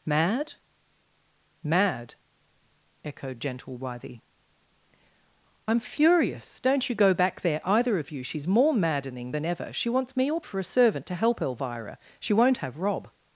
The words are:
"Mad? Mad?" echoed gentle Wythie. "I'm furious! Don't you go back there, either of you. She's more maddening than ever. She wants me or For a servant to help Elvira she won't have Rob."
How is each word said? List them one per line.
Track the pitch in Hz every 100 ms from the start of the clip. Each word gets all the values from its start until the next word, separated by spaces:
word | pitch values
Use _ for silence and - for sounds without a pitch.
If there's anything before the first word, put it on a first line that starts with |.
"Mad? | - 151 170 240 302 - _ _ _ _ _ _ _ _ _ _
Mad?" | 147 170 196 127 120 - _ _ _ _ _ _ _ _
echoed | 156 - 135 120
gentle | 139 127 - 123
Wythie. | 127 123 135 117 _ _ _ _ _ _ _ _ _ _ _ _ _ _ -
"I'm | 233
furious! | - - 311 349 208 117 - -
Don't | 254 277 -
you |
go | 214 196
back | 180 185 -
there, | 175 151
either | - 214 247 190
of | 139
you. | 143
She's | 127 156 147
more | 208 294
maddening | 262 165 143 135 123 123
than | 147
ever. | 160 170 -
She | - 233
wants | 254 254
me | - 269
or | 330
For | - 196
a |
servant | 185 262 240 151 -
to |
help | 175 226 233
Elvira | 147 120 131 120 104 - - -
she | -
won't | 208 247 254
have | 131 131
Rob." | 196 151 95 _ _